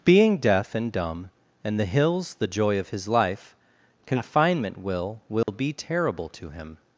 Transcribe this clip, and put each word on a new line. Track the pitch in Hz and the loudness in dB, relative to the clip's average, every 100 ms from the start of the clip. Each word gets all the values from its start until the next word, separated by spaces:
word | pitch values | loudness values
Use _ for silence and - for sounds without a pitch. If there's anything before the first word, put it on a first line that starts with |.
Being | - 190 220 190 | 8 6 6 4
deaf | 120 95 101 | 4 2 2
and | 113 117 | -4 -2
dumb, | 98 82 85 95 _ _ _ | -2 -4 -6 -12 _ _ _
and | 107 107 | -4 -2
the | |
hills | 101 120 151 180 175 - | 0 2 2 0 -8 -6
the | 104 | -4
joy | 98 104 101 | 0 0 0
of | 92 | -4
his | 104 98 | -8 0
life, | 117 95 98 - _ _ _ _ _ - | 0 0 -4 -14 _ _ _ _ _ -4
confinement | 127 - 151 160 175 101 92 | -4 0 2 2 2 -4 -6
will | 95 90 92 110 _ | -4 -4 -4 -8 _
will | 110 113 | -2 -2
be | 101 139 | -4 -6
terrible | 151 - 170 160 87 82 | -6 -6 -2 -2 -4 -10
to | - 82 | -12 -14
him." | 78 78 78 _ | -12 -14 -18 _